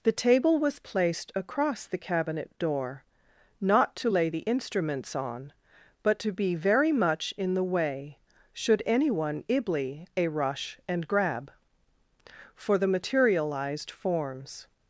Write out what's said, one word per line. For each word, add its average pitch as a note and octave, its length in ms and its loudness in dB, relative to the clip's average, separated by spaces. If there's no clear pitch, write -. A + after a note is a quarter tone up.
The A3+ 80 4
table B3+ 460 4
was D4 220 -2
placed - 560 -2
across C4 500 -4
the - 120 -6
cabinet D#3+ 600 -4
door, C#3 460 -4
not G3+ 380 2
to B3 120 -2
lay E3+ 220 2
the D#3+ 160 -4
instruments E3 720 -2
on, C3 360 -6
but G#3+ 160 2
to A3 100 -2
be F#3 240 0
very G#3+ 380 2
much F3 440 0
in F#3 180 0
the F#3 100 0
way D3 540 -2
should - 340 0
anyone G3+ 600 0
ibly D#3+ 580 -2
a E3+ 100 2
rush C#3+ 500 -2
and" F3 200 -2
grab" D#3 420 0
for G3+ 220 0
the F#3+ 100 2
materialized D#3+ 1000 0
forms. C#3 800 -6